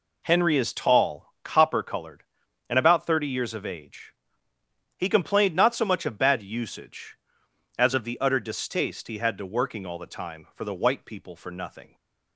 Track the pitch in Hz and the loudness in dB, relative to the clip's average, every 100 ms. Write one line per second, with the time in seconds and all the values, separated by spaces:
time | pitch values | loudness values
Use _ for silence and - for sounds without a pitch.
0 | _ _ - 175 170 147 113 - - 123 | _ _ 0 2 4 2 0 -2 4 4
1 | 90 76 _ _ - 156 156 113 - 98 | 4 -4 _ _ 0 4 4 2 -2 -6
2 | 82 73 _ _ _ _ _ 127 147 170 | -6 -16 _ _ _ _ _ 4 6 4
3 | - 160 147 127 117 107 98 85 73 - | 2 0 0 -2 -4 -4 -8 -8 -12 -20
4 | - _ _ _ _ _ _ _ _ _ | -20 _ _ _ _ _ _ _ _ _
5 | 190 202 156 202 202 160 220 - 202 185 | 0 0 2 2 2 4 2 2 0 0
6 | 139 107 135 131 101 117 113 - 65 - | -2 0 2 2 -2 -6 -6 -8 -14 -16
7 | - - _ _ _ _ _ - 123 131 | -18 -20 _ _ _ _ _ 2 2 2
8 | 113 113 135 131 107 - - 180 127 - | -4 -2 0 0 -2 -8 -4 -2 -2 -6
9 | - 107 117 101 95 110 131 110 92 85 | -10 -4 -4 -4 -4 -2 -2 -4 -8 -8
10 | 85 - 87 80 76 _ 104 90 120 139 | -10 -10 -10 -10 -18 _ -6 0 0 0
11 | - 101 95 85 92 87 87 - - _ | -10 -14 -12 -12 -10 -8 -10 -12 -20 _
12 | _ _ _ | _ _ _